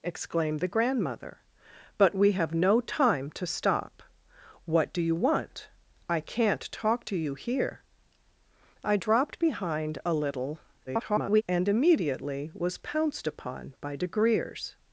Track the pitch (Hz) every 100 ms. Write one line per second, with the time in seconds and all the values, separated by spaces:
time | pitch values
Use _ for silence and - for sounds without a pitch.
0 | 175 - - 165 156 151 175 220 240 269
1 | 151 117 - - _ _ - - - -
2 | 196 190 202 185 160 165 185 226 240 -
3 | 254 147 139 - 175 - 202 156 - -
4 | - _ _ - - - - 160 - 175
5 | 165 165 247 202 - - - _ _ _
6 | - 165 - - 220 143 - - 220 233
7 | - 185 156 139 - 262 165 - _ _
8 | _ _ _ _ _ _ _ _ 214 208
9 | 214 226 294 - 330 208 180 156 156 151
10 | 170 160 147 131 135 160 _ _ - 135
11 | - 208 123 214 - 180 185 214 311 302
12 | 156 131 143 139 156 160 175 - - 311
13 | 311 - 156 - 127 131 127 - 143 139
14 | 175 214 226 208 - - - _ _